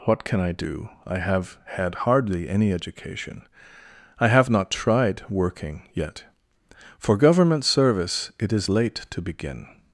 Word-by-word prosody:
What 110 -1 +1
can 115 - -2
I 90 -1 -1
do? 85 - -8 0.2
I 90 +1 -4
have 95 0 -2
had 90 -2 -5
hardly 105 - +1
any 100 +1 +2
education; 85 -2 -10 0.7
I 120 - +5
have 130 +2 +6
not 100 -4 +1
tried 115 -3 +1
working 90 -5 -5
yet; - - -7 0.7
for 105 - +1
government 160 - +5
service 125 - +2
it - - -3
is 105 -3 0
late 110 +3 0
to - - -8
begin - - -10
105 Hz, 145 wpm, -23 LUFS, 90-120 Hz, 0.7 s, have